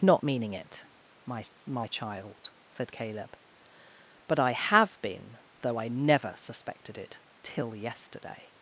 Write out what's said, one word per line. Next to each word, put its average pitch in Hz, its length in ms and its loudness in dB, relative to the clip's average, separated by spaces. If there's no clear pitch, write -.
"Not 185 240 8
meaning 120 300 0
it, - 300 -12
my 117 180 -6
my 123 200 -4
child," 101 640 -8
said - 240 -6
Caleb. 107 440 -8
"But 147 100 4
I 127 140 4
have 208 500 4
been; 101 360 -8
though 120 180 0
I 113 80 -4
never 131 480 4
suspected - 640 -12
it, 95 200 -12
'till 117 320 -4
yesterday. - 880 -12